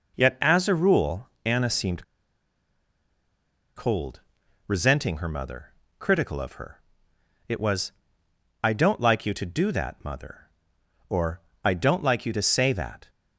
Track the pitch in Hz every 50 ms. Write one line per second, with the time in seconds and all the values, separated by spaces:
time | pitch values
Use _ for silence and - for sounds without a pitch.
0 | _ _ _ - 123 131 127 - - 151 170 185 185 - 185 156 170 196 180 113
1 | 80 73 82 98 - _ _ _ _ 113 117 123 123 117 - - - 95 87 85
2 | - _ _ _ _ _ _ _ _ _ _ _ _ _ _ _ _ _ _ _
3 | _ _ _ _ _ _ _ _ _ _ _ _ _ _ _ - - 123 110 87
4 | 71 67 - - _ _ _ _ _ _ _ _ _ - 101 90 82 131 143 147
5 | - 110 80 76 87 82 78 71 65 60 64 64 - _ _ _ _ _ _ _
6 | - - 196 170 143 - 78 69 67 64 - - - - - _ _ _ _ _
7 | _ _ _ _ _ _ _ _ _ - 120 - 107 107 98 92 - - _ _
8 | _ _ _ _ _ _ _ _ _ _ _ _ - 113 113 104 156 190 214 -
9 | 120 117 110 110 - 104 98 - 98 87 87 151 185 214 165 101 67 62 - _
10 | - 76 69 67 - - - - - _ _ _ _ _ _ _ _ _ _ _
11 | _ _ 107 90 85 82 82 - _ _ _ _ - 104 95 85 - 131 170 185
12 | - 139 123 117 - 117 101 104 101 - - - 127 135 120 101 69 57 - -
13 | - _ _ _ _ _ _